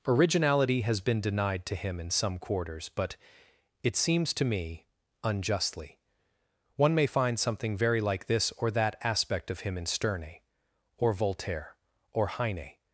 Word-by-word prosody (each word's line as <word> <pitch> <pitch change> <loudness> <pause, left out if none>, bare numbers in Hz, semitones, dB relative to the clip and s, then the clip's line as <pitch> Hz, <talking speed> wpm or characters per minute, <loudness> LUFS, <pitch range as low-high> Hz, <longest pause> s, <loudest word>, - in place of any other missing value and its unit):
Originality 140 -3 +5
has 110 -1 0
been 110 +3 0
denied 100 -3 -1
to 105 - -3
him 95 -1 -5
in 85 0 -8
some 90 0 +1
quarters, 85 -5 -5
but, - - -4 0.7
it - - +1
seems 165 -2 +3
to 140 - +1
me, 85 -9 -4 0.4
unjustly. 100 -5 -2 0.8
One 150 +3 +5
may 155 -2 +5
find 125 -4 +1
something 110 -2 -1
very 115 +1 +3
like 100 -3 -2
this 115 -1 +3
or 115 -1 -1
that 110 -1 +1
aspect 115 -3 0
of - - -8
him 95 -2 -4
in 85 - -7
Sterne, 85 -4 -2 0.6
or 120 -1 +3
Voltaire, 95 -5 -4 0.4
or - - +2
Heine. 95 - -5
110 Hz, 155 wpm, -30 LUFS, 95-120 Hz, 0.8 s, Originality